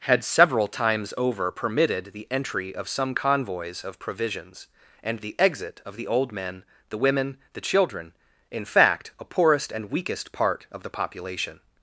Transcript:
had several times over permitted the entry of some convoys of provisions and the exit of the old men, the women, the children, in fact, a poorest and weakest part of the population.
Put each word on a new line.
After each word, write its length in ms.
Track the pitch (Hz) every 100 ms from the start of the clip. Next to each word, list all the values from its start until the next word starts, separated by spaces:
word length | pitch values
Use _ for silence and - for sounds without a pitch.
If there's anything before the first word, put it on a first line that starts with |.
had 220 | - 123
several 440 | - - 170 123 104
times 460 | - 113 110 104
over 360 | - 127 104 90
permitted 600 | - 113 117 160 92 92
the 160 | 104 -
entry 420 | 135 135 98 95
of 160 | 95 98
some 240 | - 131
convoys 720 | 123 139 139 110 90 85 90
of 160 | 95 92
provisions 680 | - 98 113 98 87 - - _ _ _
and 160 | 110 113
the 160 | 107 -
exit 440 | 190 127 87 -
of 120 | 104 101
the 100 | 98
old 240 | 120 131
men, 320 | 101 92 92 _ _ _
the 80 | 107
women, 400 | 135 139 135 135 _
the 80 | 117
children, 520 | - 196 170 98 82 _ _ _ _
in 160 | 117
fact, 460 | 104 196 120 85 - _
a 60 |
poorest 460 | - - 160 143 -
and 200 | 110 104
weakest 400 | 139 - 101 -
part 360 | - 104 90 -
of 120 | 98
the 60 | 98
population. 720 | - 90 92 92 92 - 78 _ _